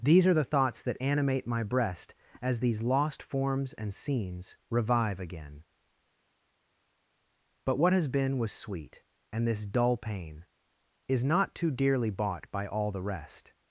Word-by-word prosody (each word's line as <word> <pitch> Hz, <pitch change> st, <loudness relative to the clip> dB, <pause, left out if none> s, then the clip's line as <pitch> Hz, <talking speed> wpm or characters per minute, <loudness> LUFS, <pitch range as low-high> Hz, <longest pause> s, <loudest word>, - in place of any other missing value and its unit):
These 170 Hz, +7 st, +8 dB
are 185 Hz, -, +7 dB
the 155 Hz, -3 st, +3 dB
thoughts 135 Hz, -2 st, +2 dB
that -, -, -3 dB
animate 140 Hz, -1 st, +1 dB
my 115 Hz, -1 st, -1 dB
breast 105 Hz, -5 st, -1 dB, 0.3 s
As 125 Hz, -1 st, 0 dB
these 115 Hz, -3 st, +1 dB
lost 140 Hz, +5 st, +2 dB
forms 135 Hz, -1 st, -1 dB
and 105 Hz, -2 st, -6 dB
scenes 95 Hz, -8 st, -3 dB
revive 115 Hz, -4 st, +2 dB
again. 80 Hz, -5 st, -10 dB, 2.0 s
But 130 Hz, +1 st, +1 dB
what 180 Hz, +3 st, +6 dB
has 175 Hz, -6 st, +3 dB
been 135 Hz, 0 st, +1 dB
was 115 Hz, -3 st, 0 dB
sweet, 85 Hz, -8 st, -6 dB, 0.3 s
and 115 Hz, +2 st, 0 dB
this 105 Hz, -2 st, -1 dB
dull 120 Hz, +3 st, +2 dB
pain 90 Hz, -8 st, -8 dB, 0.6 s
Is 130 Hz, -2 st, +2 dB
not 175 Hz, +8 st, +2 dB
too 165 Hz, -3 st, 0 dB
dearly 130 Hz, -4 st, +2 dB
bought 100 Hz, -3 st, -3 dB
by 100 Hz, 0 st, -3 dB
all 105 Hz, 0 st, -1 dB
the 95 Hz, -2 st, -5 dB
rest 95 Hz, -7 st, -7 dB
120 Hz, 155 wpm, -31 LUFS, 100-135 Hz, 2.0 s, These